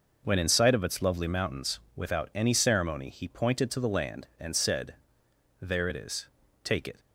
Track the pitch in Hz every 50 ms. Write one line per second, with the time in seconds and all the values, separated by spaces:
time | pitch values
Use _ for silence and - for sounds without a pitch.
0 | _ _ _ _ _ 101 101 90 82 82 - - 117 123 127 113 90 87 - -
1 | 95 92 90 87 85 82 87 92 95 80 67 67 65 - - - - _ _ -
2 | 92 - 87 80 - - _ 101 110 120 120 - - 127 113 95 85 82 78 67
3 | 67 67 - - 90 87 - - 117 120 127 - 135 120 - 135 123 113 101 90
4 | 73 60 53 64 - _ _ _ - 82 78 - - - 85 65 65 65 - _
5 | _ _ _ _ _ _ _ _ _ _ _ _ 101 90 92 90 87 90 82 67
6 | 50 - - - - - _ _ _ _ _ _ _ - 110 82 - - - -
7 | _ _